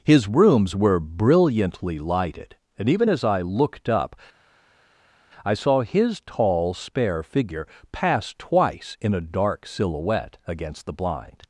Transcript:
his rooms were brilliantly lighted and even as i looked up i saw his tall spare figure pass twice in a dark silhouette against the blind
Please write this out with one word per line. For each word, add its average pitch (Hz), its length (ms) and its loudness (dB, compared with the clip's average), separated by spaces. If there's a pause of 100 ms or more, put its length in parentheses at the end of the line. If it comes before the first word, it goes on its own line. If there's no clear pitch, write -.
his 143 240 6
rooms 107 480 4
were 98 240 4
brilliantly 98 1000 0
lighted 87 560 -6 (220)
and 104 120 -2
even 214 200 2
as 165 140 0
i 101 200 0
looked 104 480 -2
up 95 260 -2 (1300)
i 104 80 0
saw 135 260 0
his 208 400 -2
tall 90 540 -2
spare 95 480 -4
figure 87 440 -4 (240)
pass 151 460 -4
twice - 640 -2
in 104 140 0
a 87 60 -2
dark 92 440 -4
silhouette 92 720 -4 (100)
against 80 380 -10
the 82 80 -8
blind 78 440 -6 (120)